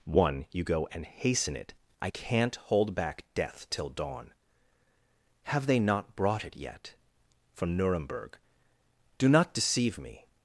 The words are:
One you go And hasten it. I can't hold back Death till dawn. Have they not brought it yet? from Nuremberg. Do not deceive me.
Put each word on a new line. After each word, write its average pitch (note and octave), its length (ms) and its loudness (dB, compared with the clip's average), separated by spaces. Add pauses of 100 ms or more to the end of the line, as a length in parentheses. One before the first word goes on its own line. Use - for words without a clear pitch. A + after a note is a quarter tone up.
One D2+ 460 4
you F2+ 120 -4
go D#2+ 280 -2
And D#2+ 140 -8
hasten B2 500 -2
it. A1 180 -12 (280)
I F#2 80 -4
can't A#2 500 -2
hold G#2 400 0
back E2 300 -4 (100)
Death - 360 -6
till D2+ 180 -4
dawn. D#2 440 -10 (1120)
Have C#3 220 0
they C3 120 4
not G2+ 360 2
brought G2+ 300 0
it D#2+ 120 -14
yet? - 380 -14 (580)
from F2 240 -2
Nuremberg. D2+ 600 -2 (800)
Do C3 120 4
not D#3+ 240 6
deceive A#2+ 440 0
me. - 280 -14 (180)